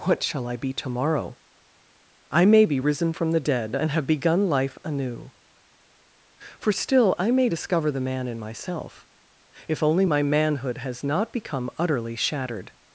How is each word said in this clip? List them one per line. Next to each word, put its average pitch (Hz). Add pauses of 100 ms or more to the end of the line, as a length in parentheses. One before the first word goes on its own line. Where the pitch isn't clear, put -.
What 175
shall 127
I 123
be 131
tomorrow? 127 (920)
I 165
may 214
be 151
risen 147
from 160
the 165
dead, 123
and 147
have 143
begun 170
life 135
anew. 127 (1200)
For -
still, 240
I 208
may 254
discover 165
the 135
man 131
in 117
myself, - (600)
if 160
only 165
my 151
manhood 143
has 123
not 151
become 131
utterly 123
shattered. 123 (220)